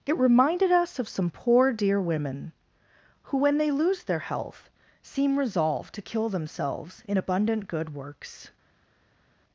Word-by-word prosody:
It 305 +3 0
reminded 265 +9 +5
us 350 -2 +3
of 250 -4 -4
some 180 -2 -2
poor 245 +8 +4
dear 200 -4 +1
women, 155 -3 -4 0.7
who, 275 - -3
when 285 +1 +3
they 305 0 +1
lose 350 +6 0
their - - -1
health, - - -7 0.3
seem 275 0 0
resolved 185 - -1
to 205 - -8
kill 225 +2 -3
themselves 165 - -6
in 200 0 0
abundant 200 +3 0
good 160 -2 -5
works. 145 0 -13
220 Hz, 145 wpm, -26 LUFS, 170-280 Hz, 0.7 s, reminded